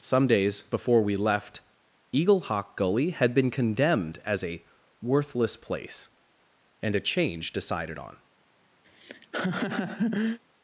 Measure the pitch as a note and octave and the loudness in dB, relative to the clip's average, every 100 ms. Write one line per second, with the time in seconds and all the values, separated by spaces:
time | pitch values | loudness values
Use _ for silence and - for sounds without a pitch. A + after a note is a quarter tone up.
0 | - C3 C3 G#2+ G2+ G2+ - A2 - A#2+ | 2 2 6 4 4 0 -4 -4 4 4
1 | G#2 G2+ G#2+ G2+ - - _ _ _ _ | 4 0 2 0 -2 -18 _ _ _ _
2 | _ C3 F3 G3 - G#2 - - F#2+ G#2+ | _ 2 4 2 2 -4 -4 -2 0 2
3 | D#3+ - B2 B2+ B2+ B2+ A#2 G#2+ D3+ C#3+ | 0 0 2 2 0 0 0 2 2 2
4 | D#2+ E2 - G2+ F2 E2+ _ _ _ _ | -2 -8 -4 -4 -4 -8 _ _ _ _
5 | A#2+ C#3 C#3+ B2 A2+ - - E2+ F2+ - | 0 0 0 0 0 -2 -6 -8 -6 -10
6 | - _ _ _ _ _ _ _ A2 G2+ | -12 _ _ _ _ _ _ _ -2 -2
7 | - F#3 D3 E2+ E2 G2 - F2 D#2+ D2+ | -2 0 -2 -2 -6 -6 -4 -4 -6 -10
8 | A1+ - _ _ _ _ _ _ - - | -14 -20 _ _ _ _ _ _ -20 -20
9 | - - - - F#3+ - G3 - F#3 - | -20 -20 -10 -4 -4 -2 -4 -4 -6 -2
10 | A3 G3+ A3 A#3 _ _ | -2 0 -2 -4 _ _